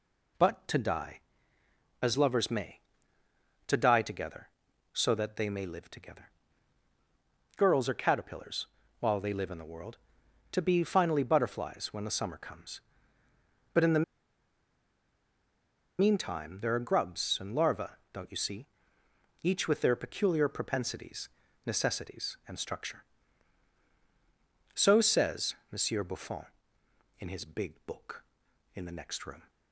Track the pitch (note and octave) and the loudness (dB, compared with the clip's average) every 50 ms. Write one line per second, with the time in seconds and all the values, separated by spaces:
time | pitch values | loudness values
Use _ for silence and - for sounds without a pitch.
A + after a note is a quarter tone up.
0 | _ _ _ _ _ _ _ _ E3+ G3+ A3+ - _ - - C3+ G#2+ G#2+ E2+ D#2 | _ _ _ _ _ _ _ _ 4 4 4 -2 _ -2 -2 0 2 0 -2 -2
1 | D2 D2 - - _ _ _ _ _ _ _ _ _ _ _ _ _ _ _ _ | -4 -8 -14 -20 _ _ _ _ _ _ _ _ _ _ _ _ _ _ _ _
2 | - B2 A2+ C3 C#3+ C3+ B2 A#2+ G#2+ - A#2+ G#2+ E2+ - - _ _ _ _ _ | 0 0 2 4 2 4 4 0 0 0 -2 -4 -4 -6 -14 _ _ _ _ _
3 | _ _ _ _ _ _ _ _ _ _ _ _ _ - C3+ B2 - B2+ A#2+ A2+ | _ _ _ _ _ _ _ _ _ _ _ _ _ -2 0 4 6 6 6 6
4 | G#2+ - G2 F#2 E2 - - - - _ _ _ _ _ _ _ _ _ _ - | 4 0 -6 -8 -8 -10 -10 -14 -20 _ _ _ _ _ _ _ _ _ _ -2
5 | - B2 A2+ G#2 G#2+ A2 G#2+ - G#2+ G#2 G2+ G2 G2 F2+ E2 F2 - - - - | 2 2 2 2 0 -4 -2 -4 -4 -2 -2 -4 -6 -6 -8 -10 -12 -14 -18 -18
6 | - - - - - - _ _ _ _ _ _ _ _ _ _ _ _ _ _ | -16 -18 -20 -20 -20 -20 _ _ _ _ _ _ _ _ _ _ _ _ _ _
7 | _ _ _ _ _ _ _ _ _ _ - - G3+ F#3+ E3 C3+ A#2+ C3 B2 - | _ _ _ _ _ _ _ _ _ _ -2 2 4 4 4 4 2 0 -4 0
8 | - F3 D3 A#2 - - E2+ D#2 - - - - - _ _ _ _ _ _ _ | 2 2 2 2 -2 -10 -12 -12 -12 -10 -10 -10 -10 _ _ _ _ _ _ _
9 | - A2+ G#2 G2+ F#2 G#2 G2+ G2 F#2+ F2 F2+ E2 D#2+ D#2 E2 E2 E2+ G#2+ - _ | 0 2 2 2 0 -2 -2 -2 -4 -4 -6 -10 -10 -12 -12 -12 -12 -12 -14 _
10 | _ _ _ _ _ _ _ _ _ _ - F#3+ D#3 F#3 F3+ F3 E3+ - - F#3+ | _ _ _ _ _ _ _ _ _ _ -4 -2 0 2 2 2 2 4 4 4
11 | F3+ E3 D#3+ D3 C3+ B2 D#3+ D3 B2+ - - A2+ F2 D2 - - - - - G#2 | 4 6 2 2 4 4 4 4 4 2 -2 -6 -6 -6 -8 -10 -10 -8 -6 -6
12 | G#2 G#2+ - - A2 F2+ D#2+ - - - D#2 D#2+ - - - - _ _ _ _ | -4 -4 -2 -2 -2 -4 -4 -10 -14 -16 -16 -16 -14 -16 -16 -16 _ _ _ _
13 | _ _ _ _ _ _ _ _ _ _ _ _ _ _ _ E3+ D#3+ E3 D#3+ D3+ | _ _ _ _ _ _ _ _ _ _ _ _ _ _ _ 2 4 4 4 4
14 | D#3+ _ _ _ _ _ _ _ _ _ _ _ _ _ _ _ _ _ _ _ | 2 _ _ _ _ _ _ _ _ _ _ _ _ _ _ _ _ _ _ _
15 | _ _ _ _ _ _ _ _ _ _ _ _ _ _ _ _ _ _ _ - | _ _ _ _ _ _ _ _ _ _ _ _ _ _ _ _ _ _ _ 2
16 | G3 G#3+ G#3+ F#3 - - F2+ D#2+ D#2 D#2 F#2 G2 A2+ A2+ A#2 A#2+ A#2+ - F#3+ E3+ | 4 4 4 2 0 -4 -6 -6 -6 -10 -10 -4 -2 0 0 0 0 2 2 2
17 | G2 F2+ F2+ - - - - - F#2+ G2 A2 C#3+ E3 D#3 A2 F2+ F#2+ - - _ | 2 0 -6 -6 -4 -2 -2 -4 -4 -4 0 2 2 2 2 0 -4 -8 -10 _
18 | _ _ - G2+ F#2 - F#2+ F2+ - - G2+ G#2+ - _ _ _ _ _ _ _ | _ _ -12 -12 -10 -8 -6 -4 -4 -4 -4 -8 -10 _ _ _ _ _ _ _
19 | _ _ _ _ _ _ _ _ - F3 F#3+ F#3 - - D3+ - - B2+ B2 - | _ _ _ _ _ _ _ _ 0 0 0 0 0 0 0 2 4 2 2 2
20 | - - - - G#3 F#3+ E3+ D#3 D3 C#3+ - - B2+ - - C3 A#2+ - - - | -2 -12 -4 0 0 2 4 2 2 0 0 -6 -4 -2 -2 -2 -2 -4 -6 -8
21 | - D#2+ - - - - _ _ _ _ _ _ _ A2+ G#2+ - - B2+ - - | -12 -12 -12 -14 -14 -14 _ _ _ _ _ _ _ -4 -2 0 0 0 -2 -4
22 | - - - - - - - _ _ - F#2+ - - - F#2 - - - - - | -8 -12 -10 -10 -10 -10 -10 _ _ -12 -8 -8 -6 -6 -6 -6 -6 -10 -10 -12
23 | _ _ _ _ _ _ _ _ _ _ _ _ _ _ _ _ _ _ _ _ | _ _ _ _ _ _ _ _ _ _ _ _ _ _ _ _ _ _ _ _
24 | _ _ _ _ _ _ _ _ _ _ _ _ _ _ _ - - G3 G3+ A3+ | _ _ _ _ _ _ _ _ _ _ _ _ _ _ _ 4 6 8 8 8
25 | A3 - - E3+ A#2+ E2+ D#2 C#2+ - - - _ _ _ - G2+ - - A2+ G#2 | 6 4 4 4 2 2 -2 -4 -6 -6 -6 _ _ _ -4 -4 -2 0 0 -2
26 | F#2+ F2+ F#2+ - - - G#2+ D#2+ D#2 - _ _ _ _ _ _ _ _ _ _ | -2 -2 -6 -8 -6 -8 -8 -10 -10 -16 _ _ _ _ _ _ _ _ _ _
27 | _ _ _ _ G2+ E2+ F#2+ F2+ - E2 D2+ G#2+ G2+ D#2+ - _ _ - E2 - | _ _ _ _ -8 -8 -8 -8 -10 -8 -6 -6 -6 -6 -8 _ _ -10 -10 -10
28 | _ - - - _ _ _ _ _ _ _ _ _ _ _ G2+ F2+ F2 E2+ E2 | _ -16 -16 -16 _ _ _ _ _ _ _ _ _ _ _ -10 -8 -8 -8 -10
29 | D2+ - - - - - C#2+ - - _ _ _ _ _ | -10 -10 -12 -10 -10 -12 -14 -16 -20 _ _ _ _ _